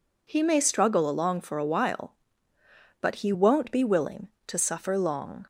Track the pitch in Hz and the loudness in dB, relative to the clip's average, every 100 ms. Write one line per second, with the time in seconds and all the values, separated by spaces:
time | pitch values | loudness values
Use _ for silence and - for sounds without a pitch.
0 | _ _ _ 302 320 302 285 - 208 196 | _ _ _ 0 2 2 2 2 2 4
1 | 147 147 175 180 - 151 147 165 196 - | 0 0 -2 -2 -4 -4 -2 0 -2 -4
2 | - _ _ _ _ _ _ - - _ | -10 _ _ _ _ _ _ -20 -20 _
3 | - - 202 185 202 302 - 254 254 180 | -4 -2 -2 4 4 4 0 0 2 2
4 | 139 - - _ - 180 - 165 - 196 | 0 -8 -16 _ -8 -4 -4 -4 -4 -2
5 | 175 139 107 - | 0 -2 -8 -14